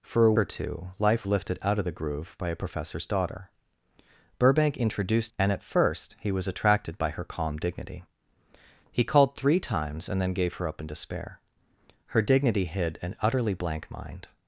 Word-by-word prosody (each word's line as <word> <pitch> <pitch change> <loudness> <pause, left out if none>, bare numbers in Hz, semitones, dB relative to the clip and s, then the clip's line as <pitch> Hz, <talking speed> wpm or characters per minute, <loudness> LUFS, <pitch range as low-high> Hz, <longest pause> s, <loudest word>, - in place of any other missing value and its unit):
For 115 -1 +3
a 110 - +7
or 110 - +5
two 90 0 -6
life 105 0 +2
lifted 95 -2 -1
out 100 +2 +1
of 100 - -1
the 90 - -2
groove 75 +1 -6
by 90 - -3
a 85 - -2
professor's - - -3
daughter. - - -3 0.9
Burbank 145 +3 +5
introduced 110 0 0
And 100 0 +3
at 100 - -3
first - - +1
he 105 -2 -2
was 95 0 +1
attracted 105 +2 +2
by - - -1
her - - -7
calm 80 -2 -4
dignity. 90 +2 -6 0.9
He 120 - +2
called 140 -2 +5
three 145 +6 +3
times 80 - -3
and 95 -2 -1
then 90 0 0
gave 90 -1 -1
her 90 - -3
up 80 - -7
in 75 - -8
despair. 75 - -4 0.7
Her 110 - +3
dignity 120 -5 +3
hid 85 -1 -3
an 90 +5 -6
utterly 115 -1 +2
blank 85 -3 -5
mind. - - -11
100 Hz, 180 wpm, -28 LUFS, 85-115 Hz, 0.9 s, a